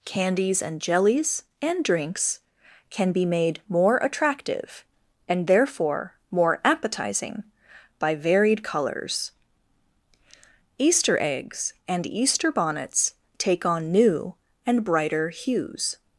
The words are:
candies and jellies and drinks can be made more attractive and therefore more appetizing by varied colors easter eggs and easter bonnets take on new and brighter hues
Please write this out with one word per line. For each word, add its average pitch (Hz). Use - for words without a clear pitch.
candies 190
and 160
jellies 208
and 339
drinks 165
can 185
be 180
made 170
more 190
attractive -
and 180
therefore 185
more 170
appetizing -
by 156
varied 202
colors -
easter 277
eggs -
and 180
easter 269
bonnets 156
take 180
on 165
new 185
and 240
brighter 156
hues -